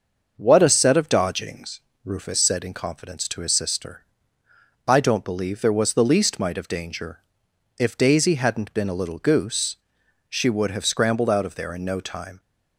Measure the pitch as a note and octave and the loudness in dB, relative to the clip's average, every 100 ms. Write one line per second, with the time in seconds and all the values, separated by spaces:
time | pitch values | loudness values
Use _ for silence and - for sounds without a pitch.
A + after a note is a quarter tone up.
0 | _ _ _ - G#2 E3 D#3+ - B2+ D3 | _ _ _ -2 6 6 8 4 4 2
1 | D#3+ A2 F#2 - G#2 - - - _ _ | 2 2 2 -4 -10 -14 -18 -18 _ _
2 | G#2 F#2+ - F#2+ - F2+ F2+ F#2 F#2 E2+ | -10 -10 -6 -2 0 0 -6 -8 -8 -8
3 | - E2+ - - E2+ - D#2+ - - - | -16 -10 -8 -6 -2 -2 -2 -6 -8 -18
4 | _ _ _ _ _ _ _ _ - C3+ | _ _ _ _ _ _ _ _ 4 4
5 | C3 G#2+ - F#2 F#2 G2+ A#2 G#2 G#2+ - | 4 0 -2 -6 -6 0 0 2 0 2
6 | A#2+ F3 G#3 - F#2 F2 - F2+ E2+ - | 4 4 2 -2 -4 -4 -6 -8 -6 -10
7 | E2 F2 _ _ _ _ _ - A#2+ - | -12 -14 _ _ _ _ _ -2 -2 2
8 | B2+ D3+ F#3 C#3+ B2 A2+ G#2 G#2+ G2+ F2+ | 4 4 2 2 0 -2 -6 -4 -4 -4
9 | F2 E2 - D3+ G2 - - - _ _ | -6 -2 0 2 0 -6 -6 -10 _ _
10 | _ _ _ - C3 G#2 G#2 G2 - - | _ _ _ -2 -2 0 -2 -2 -4 0
11 | A2+ A2+ A#2 G2+ F#2 - E2+ F2 F#2 F#2+ | 0 2 2 0 -2 -8 -8 -6 -6 -6
12 | - F2 F2+ F#2 _ _ _ | -6 -12 -14 -18 _ _ _